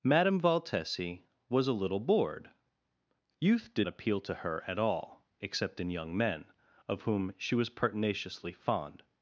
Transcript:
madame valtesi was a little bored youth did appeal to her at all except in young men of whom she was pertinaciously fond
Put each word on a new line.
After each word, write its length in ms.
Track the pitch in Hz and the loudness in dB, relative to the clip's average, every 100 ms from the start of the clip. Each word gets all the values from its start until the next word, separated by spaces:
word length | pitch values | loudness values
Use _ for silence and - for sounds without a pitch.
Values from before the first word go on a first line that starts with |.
madame 380 | 131 156 185 190 | 4 4 4 4
valtesi 800 | 170 170 165 95 80 - 87 87 _ _ _ | 4 2 0 -4 -4 -4 -6 -6 _ _ _
was 200 | 123 131 | 2 2
a 60 | |
little 260 | 110 95 98 | 0 0 -2
bored 500 | 131 208 82 - - _ _ _ _ _ _ _ _ _ | 2 2 2 -4 -14 _ _ _ _ _ _ _ _ _
youth 320 | 185 226 - | 2 2 0
did 120 | - 92 | 0 0
appeal 340 | - - 101 | 0 -2 -2
to 140 | - 87 | -2 -6
her 280 | 87 80 - | -4 -4 -4
at 100 | 92 | 0
all 480 | 110 85 - - _ _ | 0 0 -4 -16 _ _
except 400 | 101 - 98 - | -8 -4 -4 -4
in 120 | 87 | -4
young 260 | 87 80 92 | -4 -4 0
men 280 | 113 80 - _ _ _ - | 0 -2 -10 _ _ _ -8
of 140 | 98 | -4
whom 300 | - 101 95 - | 0 0 -2 -6
she 160 | - | 0
was 160 | 120 113 | 0 0
pertinaciously 840 | - 117 107 107 98 95 - 87 | 0 0 2 0 -2 -6 -8 -10
fond 520 | - - 104 73 - _ _ | -4 -2 -2 -4 -14 _ _